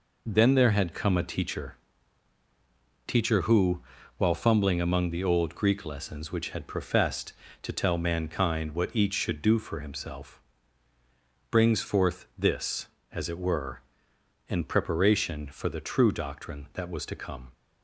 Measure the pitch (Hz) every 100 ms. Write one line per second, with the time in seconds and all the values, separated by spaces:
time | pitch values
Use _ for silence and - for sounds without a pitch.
0 | _ _ 117 101 120 135 123 104 90 -
1 | 101 90 85 - 90 - 69 - _ _
2 | _ _ _ _ _ _ _ _ _ _
3 | - 120 - 104 90 110 92 87 - -
4 | - _ 92 82 120 110 98 87 87 90
5 | 90 85 92 87 80 - 101 98 78 71
6 | - 78 78 87 - 85 76 85 - 113
7 | 82 - - - - - - - 95 85
8 | 85 82 80 - 90 80 80 78 90 113
9 | 101 - - 76 104 113 - 78 71 73
10 | 73 69 67 - _ _ _ _ _ _
11 | _ _ _ _ _ 117 113 110 - 101
12 | 92 - - - 92 67 - - - _
13 | _ 85 80 85 92 80 67 - _ _
14 | _ _ _ _ _ 98 73 104 - 82
15 | 98 104 - 76 73 - 90 80 - -
16 | 117 85 71 73 - 73 71 - 87 82
17 | - - - 65 64 _ _ _